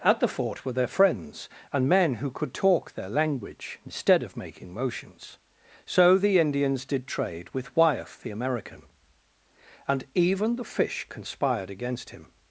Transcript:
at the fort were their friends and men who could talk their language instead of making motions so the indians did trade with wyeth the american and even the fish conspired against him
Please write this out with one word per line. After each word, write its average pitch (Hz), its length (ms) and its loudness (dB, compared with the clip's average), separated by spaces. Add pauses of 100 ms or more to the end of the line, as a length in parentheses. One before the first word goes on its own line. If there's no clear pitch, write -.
at 190 160 4
the - 80 2
fort - 380 -4
were 127 80 -2
their 123 140 0
friends 139 600 0 (240)
and 131 160 0
men 170 280 4
who 127 160 -4
could 131 220 -4
talk 190 400 2
their 95 160 -8
language 139 760 -4
instead - 380 2
of 101 120 -10
making 90 380 -10
motions - 640 -8 (480)
so 185 320 6
the 190 220 4
indians 143 460 2
did 131 220 -2
trade 90 440 -6
with - 240 -6
wyeth 139 460 2
the 110 100 -8
american 120 560 -6 (1000)
and 135 280 -2
even 190 400 2
the 233 80 -8
fish - 440 -2
conspired 110 600 -4
against 120 400 -6
him 82 220 -16 (180)